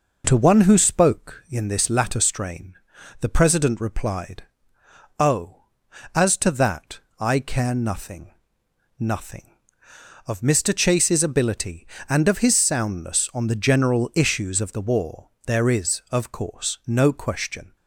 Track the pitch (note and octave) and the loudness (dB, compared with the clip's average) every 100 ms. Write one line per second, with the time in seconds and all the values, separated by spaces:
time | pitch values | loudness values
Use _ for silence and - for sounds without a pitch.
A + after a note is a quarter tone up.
0 | _ _ - B2 C#3 G#3+ F#3 G#3 - - | _ _ 2 4 6 6 6 6 4 4
1 | E3 - - - _ A#2+ G#2+ G2+ - A#2+ | 2 2 -10 -20 _ -6 -4 -2 0 0
2 | A2+ A#2 - - F#2+ E2+ F#2+ - _ - | 0 0 -2 -2 -10 -10 -18 -20 _ -20
3 | - - A#2 - E3 E3 C#3+ A2+ A2 - | -20 -8 0 4 4 4 0 0 -4 -4
4 | A2+ F#2 F2+ F#2 - _ _ _ _ - | -4 -6 -10 -16 -20 _ _ _ _ -20
5 | _ - D3 A2+ F2 _ _ _ _ - | _ 0 0 0 -6 _ _ _ _ -20
6 | - D#3+ F#3+ - G3 B2+ B2 F2+ _ - | -6 0 2 2 -2 2 0 0 _ -20
7 | _ _ A2 C3+ - C3+ B2 B2 A2+ F#2+ | _ _ -2 -2 -2 -2 -2 -2 -2 -6
8 | - E2+ F2 _ _ _ _ _ _ _ | -10 -18 -20 _ _ _ _ _ _ _
9 | A2+ G#2 - - _ _ _ _ - - | -4 -4 -8 -18 _ _ _ _ -20 -20
10 | - - - G#2+ B2 D3+ E3+ D3 - F3+ | -20 -16 -10 -2 0 0 0 0 2 2
11 | - E3 E3+ C3+ A#2+ G2+ G2+ E2+ - - | 2 0 0 0 0 -4 -8 -10 -18 -20
12 | - C#3+ D#3 G3 B3 - - C3+ G#2+ F2+ | -2 2 2 2 2 2 0 -2 -2 -6
13 | E2 - - B2 A#2 A2 C3 C3+ C3 B2 | -6 -4 -4 -4 -2 0 2 2 4 2
14 | A#2+ - C#3+ - F#2+ F#2 G#2+ - G2+ A#2+ | 0 0 0 -2 -4 -4 -4 -6 -2 -2
15 | D#2+ - - _ - A#2 A#2+ A#2 F2 - | -2 -12 -20 _ -4 0 2 0 -2 -8
16 | _ B2 A2+ - F2+ - - - - A#2 | _ -4 -4 -8 -10 -6 -8 -8 -2 2
17 | C#3+ C#3 - - - - - _ | 2 2 -8 -6 -8 -10 -16 _